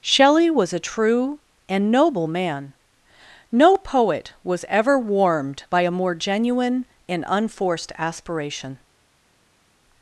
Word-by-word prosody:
Shelley 295 +5 +6
was 225 - +1
a 175 - -3
true 235 - -1 0.3
and 195 +3 0
noble 265 - +3
man 160 -5 -5 0.8
no 325 +11 +7
poet 260 - -1
was 180 -1 -4
ever 245 +8 +3
warmed 180 - -1
by 180 0 +3
a 175 0 +1
more 180 0 -2
genuine 245 +7 -1 0.2
and 175 -3 -4
unforced 190 -3 -3
aspiration. 155 -5 -7
195 Hz, 115 wpm, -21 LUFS, 170-250 Hz, 0.8 s, no